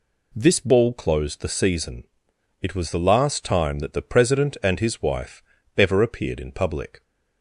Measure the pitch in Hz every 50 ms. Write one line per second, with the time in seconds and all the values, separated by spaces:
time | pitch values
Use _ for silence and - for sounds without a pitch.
0 | _ _ _ _ _ _ - 107 110 170 185 - - 113 131 123 120 120 123 -
1 | - 82 78 76 76 71 - _ - - - - 104 98 90 80 - - 62 60
2 | - _ _ _ _ _ _ _ _ _ _ _ - 92 - 95 85 - - 87
3 | 87 92 101 120 143 143 - - - - 104 87 80 73 73 73 69 - - 73
4 | - _ - 123 123 120 139 135 143 143 - - - 98 92 80 110 117 - -
5 | - 73 67 64 60 - - - _ _ _ _ _ _ _ - 101 87 95 98
6 | 113 - - - - - 62 - 65 65 - - 95 85 85 71 60 - - -
7 | _ _ _ _ _ _ _ _